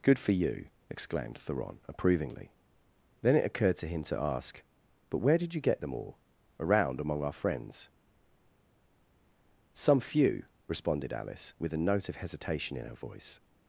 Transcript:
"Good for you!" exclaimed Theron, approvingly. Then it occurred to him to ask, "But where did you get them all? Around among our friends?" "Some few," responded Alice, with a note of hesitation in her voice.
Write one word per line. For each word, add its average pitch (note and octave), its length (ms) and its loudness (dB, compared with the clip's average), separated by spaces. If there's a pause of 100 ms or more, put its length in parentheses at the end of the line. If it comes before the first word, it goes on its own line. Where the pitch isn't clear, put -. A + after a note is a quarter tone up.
"Good C3+ 160 8
for - 140 0
you!" D2 380 0 (200)
exclaimed A1+ 480 -2
Theron, A#1+ 480 -6
approvingly. - 680 2 (680)
Then B2+ 120 6
it D#3 100 4
occurred F#2+ 340 2
to - 80 -6
him D#2+ 180 -4
to - 140 -2
ask, C2 440 -2 (480)
"But - 80 -2
where C#3 200 2
did E3+ 180 -4
you D#3 60 -4
get B2 200 2
them C#2 120 -6
all? G#1 260 -8 (400)
Around E2 400 2
among D2 240 -2
our C#2+ 100 -2
friends?" A#1+ 560 -4 (1800)
"Some C#3+ 260 4
few," A#2 460 2 (220)
responded D#2+ 460 -2
Alice, G#1 460 -8
with D#2 140 -2
a D#2+ 40 -2
note F#2+ 320 0
of - 80 -8
hesitation D#2 600 -6
in A1+ 100 -8
her A#1 80 -12
voice. - 440 -10 (300)